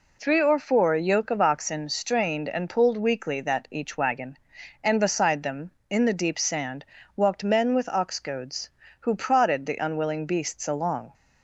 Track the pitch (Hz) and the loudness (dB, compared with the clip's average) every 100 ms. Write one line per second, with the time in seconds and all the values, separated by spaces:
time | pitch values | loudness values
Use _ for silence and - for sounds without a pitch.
0 | _ _ 277 320 294 302 - 247 170 160 | _ _ 2 4 4 2 4 4 4 2
1 | 175 202 220 220 165 147 - 156 151 - | 2 2 2 2 2 2 -2 -6 -6 -8
2 | - 240 185 151 151 175 175 - 240 214 | -2 0 0 -2 -4 -4 -2 4 4 4
3 | 226 226 - 139 135 131 - 156 147 - | 0 0 -2 -4 -2 -2 -2 -10 -8 0
4 | 135 123 127 139 _ - - _ 220 220 | 0 0 -8 -14 _ -20 -20 _ 0 2
5 | 208 - 180 151 147 135 170 _ _ 208 | 2 2 2 2 -4 -6 -12 _ _ 0
6 | 240 180 170 156 - 160 131 135 - - | 2 2 -2 -2 -4 -4 -6 -10 -14 -20
7 | - - 202 190 202 220 233 254 247 196 | -16 0 0 0 0 2 2 0 0 -2
8 | 185 - - 135 127 - - _ - _ | -2 -6 -8 -8 -8 -12 -12 _ -20 _
9 | - 214 - 262 233 139 139 - 156 156 | -4 -4 2 4 4 0 -2 -4 -4 -2
10 | 156 156 151 175 151 - - 147 175 135 | -2 -4 -2 -4 -4 -8 -6 -2 -2 -4
11 | 113 _ _ _ | -8 _ _ _